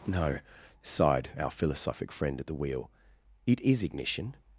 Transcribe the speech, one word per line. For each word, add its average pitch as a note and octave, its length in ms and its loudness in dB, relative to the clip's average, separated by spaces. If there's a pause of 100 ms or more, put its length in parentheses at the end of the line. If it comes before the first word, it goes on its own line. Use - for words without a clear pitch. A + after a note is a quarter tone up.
"No," E2 320 0 (420)
sighed C#2+ 540 4
our C#2 160 -2
philosophic - 600 -2
friend C#2 280 -2
at C2+ 80 -8
the D#2+ 60 -6
wheel, C2+ 360 -4 (560)
"it B2 160 4
is B2 220 4
ignition. E2+ 520 -4 (240)